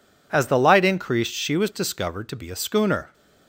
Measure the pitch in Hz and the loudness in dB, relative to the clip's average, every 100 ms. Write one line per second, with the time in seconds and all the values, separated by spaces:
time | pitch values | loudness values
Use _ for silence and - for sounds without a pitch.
0 | _ _ _ 156 120 127 143 196 185 190 | _ _ _ -2 2 4 6 6 4 -2
1 | - 117 113 - - 151 208 - - - | -2 -2 -2 -4 -4 -2 -2 -4 -8 -4
2 | 87 87 117 120 85 92 - 214 214 110 | -6 -6 -10 -12 -10 -10 -2 0 2 0
3 | - _ _ _ | -4 _ _ _